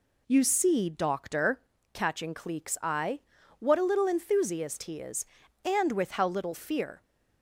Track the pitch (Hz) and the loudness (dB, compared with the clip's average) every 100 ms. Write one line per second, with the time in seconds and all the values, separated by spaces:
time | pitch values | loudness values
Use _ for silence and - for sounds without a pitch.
0 | _ _ _ 269 262 - 370 294 180 156 | _ _ _ 4 4 2 4 4 0 0
1 | 156 139 - 151 165 269 _ _ _ - | -2 -2 -2 0 0 0 _ _ _ -2
2 | 175 - 165 160 180 160 - - 160 151 | -2 -2 -8 -8 -6 -8 -6 -6 -2 -2
3 | 165 285 _ _ - _ 233 311 370 403 | -2 -4 _ _ -20 _ 2 4 4 2
4 | 392 349 - 403 262 165 151 - - 156 | 2 0 2 0 2 -2 -6 -8 -10 -10
5 | 127 - - _ _ _ - 403 359 196 | -8 -8 -10 _ _ _ -2 0 2 0
6 | 180 - 185 185 175 160 - 302 151 - | -2 0 0 0 -4 -8 -4 -4 -4 -8
7 | _ _ _ _ | _ _ _ _